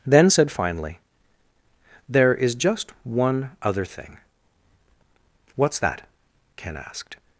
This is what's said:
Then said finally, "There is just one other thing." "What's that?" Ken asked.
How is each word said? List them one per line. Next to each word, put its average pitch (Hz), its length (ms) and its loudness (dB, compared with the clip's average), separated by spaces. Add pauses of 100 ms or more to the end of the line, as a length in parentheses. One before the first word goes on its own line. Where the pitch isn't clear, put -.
Then 147 240 8
said 160 240 4
finally, 85 480 -6 (1080)
"There 127 260 4
is 127 220 0
just - 380 -4 (100)
one 127 480 -2 (100)
other 98 240 -2
thing." - 320 -18 (1400)
"What's 139 240 -2
that?" - 240 -4 (540)
Ken 78 200 -12
asked. - 400 -16 (240)